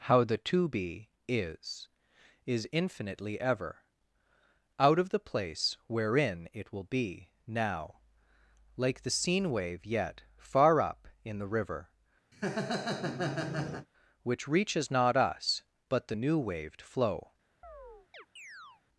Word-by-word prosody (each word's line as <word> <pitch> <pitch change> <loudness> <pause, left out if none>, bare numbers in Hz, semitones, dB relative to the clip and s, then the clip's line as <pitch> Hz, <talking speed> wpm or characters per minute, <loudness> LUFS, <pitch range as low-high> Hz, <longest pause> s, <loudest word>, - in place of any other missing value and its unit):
How 125 0 +8
the 110 -2 0
to 180 -1 +2
be 110 - -5 0.2
is 110 -10 -3 0.6
is 120 -4 -1
infinitely 105 - -3
ever 125 -2 -1 1.0
Out 140 +4 +8
of 180 +1 +2
the 215 - +2
place 95 - -1
wherein 110 - +1
it 110 0 -12
will 100 -2 -7
be 100 -5 -3 0.2
Now, 110 -9 -3 0.8
Like 130 +1 0
the 125 - -3
seen 180 +6 +3
wave 90 +1 -3
yet 110 0 -2 0.2
far - - +7
up - - -4 0.2
in 110 -2 -8
the 100 - -5
river, 110 -1 -3 2.3
Which 125 +3 -2
reaches 165 - +2
not 125 0 +5
us, - - +2 0.3
but - - 0
the 110 - -3
new 140 +9 +2
waved 85 - -5
flow! - - -2
115 Hz, 115 wpm, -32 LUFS, 100-135 Hz, 2.3 s, How